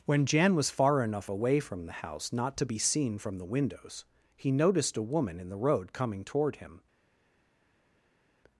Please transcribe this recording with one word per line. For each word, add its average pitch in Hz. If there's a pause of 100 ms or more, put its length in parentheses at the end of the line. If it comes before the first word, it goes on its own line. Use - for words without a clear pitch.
When 143
Jan 170
was 147
far 139
enough 104
away 117
from 90
the 80
house 78
not 120
to 143
be 113
seen 120
from 95
the 90
windows 110 (300)
he 139
noticed 156
a 110
woman 110
in 90
the 98
road 120
coming 104
toward 143
him. 82 (1800)